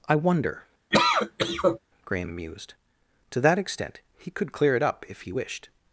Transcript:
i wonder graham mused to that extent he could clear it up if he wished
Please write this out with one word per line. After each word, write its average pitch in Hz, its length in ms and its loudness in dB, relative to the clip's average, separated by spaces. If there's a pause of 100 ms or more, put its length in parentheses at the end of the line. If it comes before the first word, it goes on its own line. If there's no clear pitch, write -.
i 156 80 4
wonder 160 480 0 (1400)
graham 87 300 -4
mused 85 400 -12 (560)
to 123 100 -2
that 165 180 6
extent - 420 -8 (140)
he - 160 -12
could - 220 -6
clear 143 240 4
it 127 60 2
up 127 260 -2
if - 140 -14
he 92 100 -10
wished - 400 -8 (240)